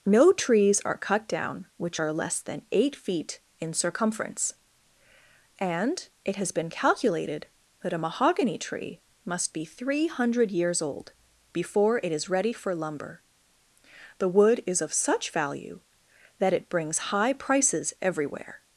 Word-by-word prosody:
No 250 - +9
trees 205 - +5
are - - -2
cut 210 +1 -1
down 190 - -5
which 170 -1 -4
are 155 -1 -1
less 165 - -1
than - - -9
eight 290 -11 +3
feet 175 - -5 0.2
in 160 0 -6
circumference, 200 +8 0 1.1
and 195 - -2 0.2
it 195 0 -3
has 190 -3 -2
been 165 -1 -3
calculated 345 - 0 0.4
that 180 - -3
a 170 - -2
mahogany 260 - +1
tree - - -8 0.2
must 175 -2 -1
be 155 -1 -7
three 275 - -1
hundred 240 -7 +1
years 175 -1 +1
old 145 -4 -7 0.4
before 210 +7 +2
it 175 -2 -3
is 150 +1 -3
ready 185 +5 +1
for 200 -4 -4
lumber. 155 -4 -8 1.0
The 190 - +1
wood 205 +5 +6
is 180 -2 +2
of 155 +1 -4
such 365 +11 +2
value - - -4 0.6
that 190 -2 +2
it - - -1
brings 160 -3 -1
high 210 +6 +2
prices 275 0 +3
everywhere. 160 -7 -4
195 Hz, 145 wpm, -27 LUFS, 170-235 Hz, 1.1 s, No